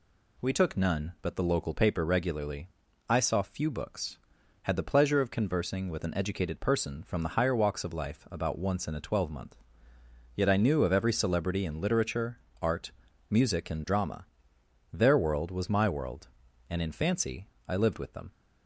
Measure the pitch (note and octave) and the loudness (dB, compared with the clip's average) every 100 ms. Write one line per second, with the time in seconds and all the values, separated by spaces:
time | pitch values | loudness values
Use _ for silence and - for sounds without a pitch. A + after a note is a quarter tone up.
0 | _ _ _ _ B2+ C3+ F#3 G2 F#2 D#2 | _ _ _ _ -2 2 2 2 0 0
1 | D#2 - F2 - F2 E2+ E2+ - A2 F#2 | -4 -6 -6 -2 0 0 0 2 2 2
2 | D#2+ F2+ F2 D2 D2 C#2+ - _ _ _ | 0 0 0 -4 -6 -8 -12 _ _ _
3 | - A#2+ - G#2+ G2 - D3+ A2 - - | 0 0 2 0 -2 -4 -4 -2 -8 -10
4 | - - _ _ _ _ - F2+ - C#3 | -12 -12 _ _ _ _ -2 -2 2 2
5 | C#3+ C#3+ C3 - G2+ F2+ E2+ F#2+ F#2+ D#2+ | 4 2 0 -2 0 0 -2 -4 -4 -4
6 | E2+ F#2 G2 - E2+ D#2+ - C#3 D2 C#2 | -4 -2 -4 -2 -2 -2 0 0 -2 -8
7 | - F2 D#2+ - C3 B2 G#2 - E2+ D#2+ | -6 -4 -2 0 0 2 0 0 -8 -6
8 | C#2+ D#2 - E2 E2 - F#2+ F#2 - D2+ | -6 -10 -12 -4 -4 -2 -2 -2 -4 -6
9 | - G#2 E2 C#2 - - - - - - | -2 -2 -2 -6 -12 -18 -20 -20 -20 -20
10 | - - - - G2 G2 A#2+ D#3 F#2+ G2 | -20 -20 -12 0 4 6 4 4 4 4
11 | A#2 A2 F#2+ F2 F2 F#2 F#2+ D2+ G2 A2+ | 2 0 0 0 0 -2 -2 -2 0 2
12 | A2 A#2+ A#2 A#2 _ - E2 E2+ - - | 0 -2 -6 -8 _ -4 -2 -2 -6 -20
13 | - _ _ G#2 B2+ F2 - D#2+ D#2 G2+ | -20 _ _ 2 4 0 -2 -6 0 0
14 | F2+ G1+ - _ _ _ _ _ _ F2 | 0 -6 -14 _ _ _ _ _ _ 4
15 | A#2+ C#3+ D#2 D2 E2+ F2+ F2+ G#2 G#2+ D2 | 6 6 4 0 0 -4 0 2 2 0
16 | B1+ B1+ - - - _ _ E2+ E2 - | -6 -10 -16 -20 -20 _ _ -2 -2 0
17 | D#3+ F3+ - C2 G#2 _ - F#2 A2 - | -2 0 -4 -6 -14 _ -4 0 0 0
18 | C2+ - F2 _ _ _ | -10 -10 -14 _ _ _